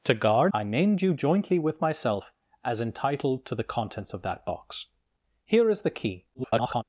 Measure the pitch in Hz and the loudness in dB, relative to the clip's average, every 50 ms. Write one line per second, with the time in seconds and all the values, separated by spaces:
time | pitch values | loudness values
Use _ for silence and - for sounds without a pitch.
0 | _ - 123 107 - 110 107 120 151 196 - 107 104 104 104 127 185 208 208 180 | _ 0 0 2 4 4 4 6 4 4 2 0 -2 0 0 2 4 4 2 2
1 | 196 190 170 127 - 139 175 202 - - 185 175 151 156 156 - 160 156 151 - | 2 0 2 2 2 2 2 2 2 0 0 0 2 0 -2 0 -2 -2 0 0
2 | - 120 104 98 - - _ _ _ _ _ _ _ 127 117 110 117 117 107 - | 0 0 0 -2 -4 -12 _ _ _ _ _ _ _ -4 -2 -2 -2 -4 -4 -2
3 | - 139 143 139 - 139 131 127 _ - 120 110 110 - - 120 110 101 - - | -2 -2 -2 0 0 -2 -2 -2 _ -6 -6 -6 -6 -4 -2 -4 -4 -4 -6 -10
4 | 98 - - 95 - 92 87 - _ - 87 - - _ - - - _ _ _ | -8 -8 -10 -6 -6 -6 -6 -6 _ -8 -8 -8 -10 _ -14 -14 -14 _ _ _
5 | _ _ _ _ _ _ _ _ _ _ 214 226 233 220 208 - - 156 - - | _ _ _ _ _ _ _ _ _ _ 4 4 4 4 2 0 -2 -4 -4 -2
6 | - 113 92 90 _ _ _ - 127 - - 117 120 - - 123 - | -6 -6 -6 -6 _ _ _ -10 -2 0 0 0 0 0 -4 -4 -4